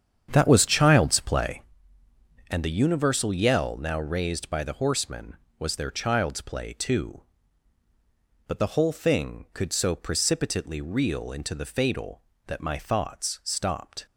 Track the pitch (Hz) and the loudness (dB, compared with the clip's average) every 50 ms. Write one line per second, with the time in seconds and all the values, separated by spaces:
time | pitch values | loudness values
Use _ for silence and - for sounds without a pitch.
0 | _ _ _ _ _ - - 151 - - 143 104 - - - - 147 151 156 123 | _ _ _ _ _ 2 4 4 8 8 8 8 8 4 4 6 8 8 8 8
1 | 80 - - - - - - 67 57 - - - - - - _ _ - - - | 6 4 2 -2 0 0 0 0 0 -2 -6 -10 -16 -20 -20 _ _ -20 -20 -20
2 | - _ _ _ _ _ _ - - - - 87 80 82 80 95 131 160 170 147 | -20 _ _ _ _ _ _ -20 -10 -6 -4 -2 -2 0 2 2 2 2 2 2
3 | 147 139 127 - - 107 98 87 101 120 131 95 69 60 58 60 71 80 80 78 | 2 0 0 0 -2 -2 0 2 2 4 4 2 0 -2 -4 -6 -4 -4 -2 -4
4 | 78 76 85 90 87 85 85 - - _ 82 78 73 69 - - 131 139 135 - | -2 -2 -2 0 0 -2 -2 -4 -4 _ -4 -4 -4 -4 -4 -2 -2 0 0 -2
5 | - - 62 58 55 57 - - _ _ _ _ 80 80 - - 76 67 - - | -4 -6 -8 -12 -12 -14 -18 -20 _ _ _ _ -6 -6 -4 -4 -6 -6 -6 -4
6 | - 117 117 117 95 76 - - - - - 65 58 55 - _ - - 131 101 | -2 2 2 2 2 0 -2 -6 -10 -8 -8 -8 -8 -8 -10 _ -2 0 0 0
7 | - - - - _ _ _ _ _ _ _ _ _ _ _ _ _ _ _ _ | 0 -4 -10 -16 _ _ _ _ _ _ _ _ _ _ _ _ _ _ _ _
8 | _ _ _ _ _ _ _ _ _ - 85 - 107 - - 147 160 165 151 - | _ _ _ _ _ _ _ _ _ -8 -2 -2 -2 0 2 2 2 2 0 0
9 | - 165 147 98 69 62 58 57 - _ _ - 95 85 - - - 92 85 - | 2 2 2 2 0 -4 -10 -14 -18 _ _ -6 -4 -2 -2 0 0 0 0 -2
10 | - - - - - - 165 - 151 - - 95 - - 78 73 73 80 95 131 | -4 -4 -2 -2 0 0 0 0 -2 -4 -4 -6 -6 -6 -8 -8 -6 -4 -2 0
11 | 143 101 73 64 58 64 67 73 76 - 82 71 73 - - - 131 131 - - | 0 0 0 -2 -6 -8 -8 -8 -8 -8 -6 -6 -8 -6 -2 0 0 0 0 -2
12 | 55 50 - _ _ _ _ _ _ - - - - 78 73 71 - - 113 107 | -8 -10 -14 _ _ _ _ _ _ -10 -10 -6 -4 -6 -6 -6 -2 0 0 0
13 | - - - _ - - - - _ - - - - 95 82 - - _ - - | 0 -2 -6 _ -8 -8 -8 -8 _ -8 -6 -2 -2 -2 -2 -4 -8 _ -16 -16
14 | - _ _ | -16 _ _